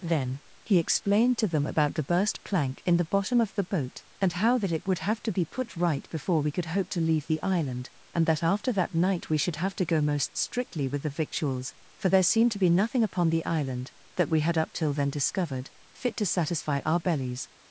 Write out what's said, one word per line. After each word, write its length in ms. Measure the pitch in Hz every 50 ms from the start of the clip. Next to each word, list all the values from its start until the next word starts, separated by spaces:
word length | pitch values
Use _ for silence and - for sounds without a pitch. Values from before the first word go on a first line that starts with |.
Then, 400 | 190 160 165 147 131 127 131 139 - - - - -
he 140 | - 208 170
explained 580 | - - - - - 202 202 214 233 247 247
to 100 | - 226
them 200 | 175 165 147 147
about 260 | - - 160 151 147 160
the 160 | - 139
burst 380 | - 175 175 202 208 - - -
plank 360 | - 208 175 139 131 135 - -
in 100 | 185 170
the 140 | 170 170 -
bottom 300 | - 196 190 - 247 240
of 120 | 226 - -
the 100 | - 185
boat, 400 | - - 165 131 123 - - - - - -
and 100 | 196 185
how 260 | - 170 202 233 254 247
that 120 | 202 175
it 160 | 170 156 -
would 120 | 190 185 -
have 220 | - 185 226 -
to 100 | - 233
be 120 | 175 196 165
put 300 | - - - 247 - -
right 340 | 165 175 170 147 131 - -
before 320 | - 151 - - 175 156
we 120 | 143 151
could 140 | - - 165
hope 220 | 165 165 202 190 -
to 100 | - 175
leave 260 | 165 160 160 156 -
the 160 | - 156 156
island, 480 | - 190 190 175 151 135 123 123 123 - - - - - -
and 140 | - 165
that 160 | 160 160 - 170
after 280 | 165 190 208 - 262 208
that 200 | 196 180 - -
night 380 | 160 175 190 190 165 - -
we 80 | 156 151
should 160 | - 180 151
have 200 | - 170 196 -
to 100 | - 185
go 140 | - 170 156
most 360 | 147 151 147 147 - - -
strictly 500 | - - - - 247 247 - - 156 139
with 140 | 131 131 143
the 80 | 143 151
victuals; 640 | 143 - 156 - - - 156 143 131 127 127 - - - - - -
for 140 | - - 185
there 120 | 185 190 180
seemed 280 | - - 220 226 240
to 80 | - 196
be 100 | 190 170
nothing 340 | 170 180 208 226 - 247 226
upon 280 | 196 - 185 170 165
the 140 | 160 160 -
island, 460 | 175 170 160 143 135 127 123 127 - - - - - -
that 120 | - 165 -
we 120 | 165 156
had 180 | 147 165 160 165
up 120 | 156 - -
till 200 | - 165 151 139
then 160 | 151 139 143
discovered, 600 | - 143 - - - 196 180 151 135 127 131 - - - - - -
fit 200 | - - 240 -
to 100 | - 214
satisfy 540 | - - 180 160 - 170 - - - 139 139 -
our 140 | 156 160 175
bellies. 500 | - 185 165 139 131 123 123 123 - - - - - -